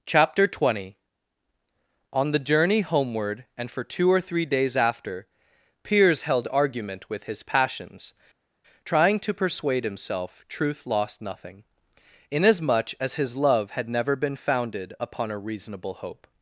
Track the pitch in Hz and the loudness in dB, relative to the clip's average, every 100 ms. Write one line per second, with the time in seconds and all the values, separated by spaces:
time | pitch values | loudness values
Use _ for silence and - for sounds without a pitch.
0 | - 156 156 - 196 - 139 107 95 - | 4 4 6 4 0 2 0 0 -8 -18
1 | _ _ _ _ _ _ _ _ _ _ | _ _ _ _ _ _ _ _ _ _
2 | _ 135 147 147 135 151 175 214 180 156 | _ -2 0 0 2 2 4 2 0 0
3 | 131 110 104 107 - - 120 - 120 - | 0 -2 -4 -6 -10 -10 -8 -8 -8 0
4 | 180 185 - 170 156 135 135 127 117 117 | 2 2 0 -4 0 0 2 2 2 0
5 | - 92 - _ _ _ _ _ - 208 | -10 -10 -12 _ _ _ _ _ 0 4
6 | 190 156 - 127 - 139 143 117 104 95 | 6 4 0 -2 0 0 0 -2 -8 -10
7 | - 104 - 107 - 139 131 - 87 95 | -8 -8 -6 -10 -2 0 0 -2 -12 -12
8 | - _ _ _ _ _ _ _ - 160 | -14 _ _ _ _ _ _ _ 0 4
9 | 175 208 - 202 185 - 147 127 113 98 | 4 4 -2 -2 0 0 0 0 -2 -4
10 | - 95 92 - _ - 147 147 127 107 | -4 -4 -6 -12 _ -4 -2 -2 -2 0
11 | 104 - 104 92 92 98 _ _ _ _ | 0 -4 -8 -10 -14 -18 _ _ _ _
12 | _ _ _ 147 196 185 156 113 - - | _ _ _ 4 4 4 4 2 0 -6
13 | 131 - 131 123 143 120 104 - 117 120 | -4 -2 -2 2 4 4 2 -6 -2 -2
14 | 120 139 143 139 - 131 120 101 92 - | 0 0 -2 -2 -2 0 -2 -6 -10 -8
15 | 120 - 110 104 104 110 110 98 95 90 | -8 -4 -4 -4 -6 -8 -8 -8 -8 -8
16 | 92 - _ _ | -10 -12 _ _